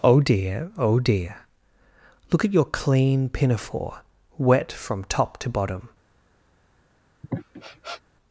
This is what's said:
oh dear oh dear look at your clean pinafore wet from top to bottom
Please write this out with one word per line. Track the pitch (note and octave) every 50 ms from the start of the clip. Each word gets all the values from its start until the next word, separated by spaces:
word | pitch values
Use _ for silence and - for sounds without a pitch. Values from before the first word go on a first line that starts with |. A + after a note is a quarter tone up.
| -
oh | A#2 B2 D3
dear | C#3 - A#2+ F#2+ F#2+ F#2 F#2+ A2+ D#3+ F#3+ - F3
oh | B2+ A2 A2+ B2+
dear | B2+ B2+ G#2+ F#2+ F2 F2 - - - _ _ _ _ _ _ _ _ _ _ _ - - _ _ _ _
look | - D#3+ -
at | G#3 G3
your | E3+ C#3
clean | - - - - D3 C3+ C3 C3 C3+ C3+ C3+ C3+ B2+
pinafore | - - C#3 B2+ A#2+ G#2 - - - - - F2 - - _ _ _ _ _ _ _ -
wet | C3+ B2 B2+ C3+ - -
from | - - - - A2 G2 G2
top | _ - - A#2+ - - -
to | - A#2+
bottom | A#2 G#2+ G2 G2 F#2+ F#2 G2 - _ _ _ _ _ _ _ _ _ _ _ _ _ _ _ _ _ _ _ _ _ _ _ _ _ _ - - - - - _ _ - - - - _ _ - - - _ _ _ _ _ _